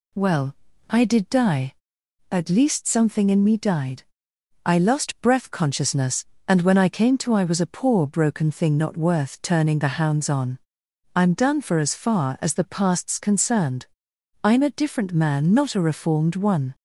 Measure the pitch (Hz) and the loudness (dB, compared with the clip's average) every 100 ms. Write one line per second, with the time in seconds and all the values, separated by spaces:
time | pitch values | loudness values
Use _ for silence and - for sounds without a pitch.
0 | _ 196 196 156 135 - - _ _ 226 | _ -4 0 0 -2 -8 -20 _ _ 0
1 | 247 233 185 262 233 139 135 _ _ _ | 2 0 0 0 0 0 -4 _ _ _
2 | _ _ _ 180 170 185 294 - - 233 | _ _ _ -6 0 2 2 0 -2 0
3 | 226 - 202 196 202 220 208 165 131 131 | 2 2 2 4 2 2 0 -2 -4 -8
4 | _ _ _ _ _ _ - 175 185 285 | _ _ _ _ _ _ 0 2 4 0
5 | - - 233 254 - - 151 - 143 143 | -4 -2 2 2 -2 -4 -2 -2 -2 0
6 | 131 - - - - 190 175 190 185 - | -2 -4 -10 -12 0 2 4 4 2 2
7 | 233 262 247 214 175 170 170 - 262 220 | 0 0 0 0 0 -2 -2 -2 0 0
8 | 143 165 151 - 156 - 160 147 156 160 | 0 0 -2 0 -2 0 0 0 -2 -2
9 | 165 170 135 - - 165 156 151 143 131 | -2 0 -4 -8 -2 0 2 0 -2 -2
10 | 156 151 151 139 127 127 _ _ _ _ | -2 0 -2 -4 -4 -8 _ _ _ _
11 | _ 180 180 175 262 302 - 165 147 - | _ 0 0 2 0 -2 -2 -2 -2 -4
12 | 233 214 135 131 170 - - - 196 180 | -2 -2 -2 -4 -4 -4 -6 -2 0 0
13 | - - 208 202 - 226 147 127 - _ | -4 -6 -2 -2 0 0 -2 -4 -12 _
14 | _ _ _ _ 208 247 285 - 294 - | _ _ _ _ 2 2 2 -2 -4 -4
15 | 190 165 156 139 156 226 285 202 165 147 | -2 0 0 0 2 2 2 -2 -2 -2
16 | 170 156 160 185 208 175 131 - | -2 0 0 0 0 0 -4 -8